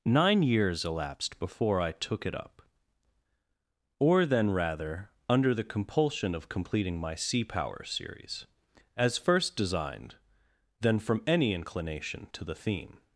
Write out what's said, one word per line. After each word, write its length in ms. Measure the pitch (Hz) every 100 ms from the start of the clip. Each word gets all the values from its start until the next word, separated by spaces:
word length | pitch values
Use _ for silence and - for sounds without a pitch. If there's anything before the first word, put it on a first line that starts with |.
Nine 380 | 113 131 185 208
years 420 | 143 113 98 85
elapsed 580 | 85 80 73 69 - -
before 420 | 87 - 113 95
I 100 | 85
took 340 | - - 110 95
it 80 |
up; 280 | - - _ _ _ _ _ _ _ _ _ _ _ _ _ _ _
or 280 | 147 185 165
then 240 | 123 104
rather 580 | 92 82 80 78 82 101 _ -
under 280 | 127 131
the 80 | 113
compulsion 720 | 107 107 98 - 151 - 98
of 140 | 82 -
completing 500 | 95 87 107 92 85
my 160 | 80
Sea 280 | 80 - 123
Power 400 | 113 92 65 -
series, 600 | - - - - - - - _ _ - _
as 220 | - 123 -
first 400 | - 180 - -
designed, 600 | 95 87 73 55 57 - _ _ _ _ _ _
than 180 | 117 110
from 240 | 107 110
any 300 | - 175 123
inclination 720 | 90 80 92 82 78 - - -
to 120 | -
the 100 | 80
theme. 440 | 78 - 92 - - _